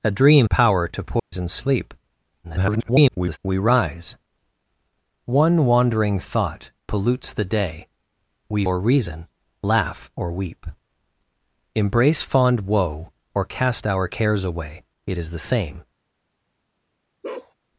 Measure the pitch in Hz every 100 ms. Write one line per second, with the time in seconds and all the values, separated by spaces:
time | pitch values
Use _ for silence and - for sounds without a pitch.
0 | 110 98 139 151 113 - 117 92 85 -
1 | - 117 _ 90 87 - 135 127 - -
2 | _ _ _ _ 82 80 95 110 - 127
3 | 143 - 90 87 95 95 107 123 87 82
4 | - - _ _ _ _ _ _ _ _
5 | _ _ - 131 160 170 127 120 123 110
6 | 104 98 - 113 90 - - _ - 104
7 | 107 127 - - 95 110 90 78 - _
8 | _ _ _ _ _ 104 95 92 104 139
9 | 87 78 82 _ _ _ 98 110 78 -
10 | - - 87 87 92 - - - _ _
11 | _ _ _ _ _ _ _ 113 101 113
12 | 131 160 - 135 127 120 95 104 85 76
13 | 85 _ _ 101 92 - 127 120 110 95
14 | 92 - 110 104 92 85 78 82 _ _
15 | - 87 82 85 - 120 80 73 - _
16 | _ _ _ _ _ _ _ _ _ _
17 | _ _ 370 - - _ _